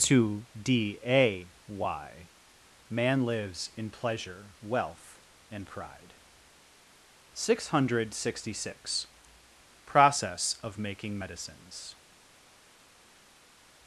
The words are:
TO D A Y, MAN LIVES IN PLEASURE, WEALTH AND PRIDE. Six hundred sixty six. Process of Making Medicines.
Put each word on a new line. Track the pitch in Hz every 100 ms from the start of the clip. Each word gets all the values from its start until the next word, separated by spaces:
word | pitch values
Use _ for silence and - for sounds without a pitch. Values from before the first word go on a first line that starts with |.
TO | - 135 110 104 117 110
D | 104 123 104 101
A | 120 135 123 95 90 - -
Y, | 98 101 78 71 73 85 - - - - - -
MAN | 113 123 135
LIVES | 120 113 104 90 - -
IN | 110
PLEASURE, | - 120 113 95 90 101 95
WEALTH | 107 123 82 - - - - - -
AND | 104 92
PRIDE. | - 82 69 87 - - - - - - - - - - - -
Six | - - 240 -
hundred | 151 131 117 110
sixty | - 120 - 113 101
six. | - - - - - - - - - - - -
Process | - 151 143 - 101 90 - -
of | 113 101
Making | 104 95 107 101
Medicines. | 95 87 - 85 87 - - - - - - - - - - - - - - - - - - - - -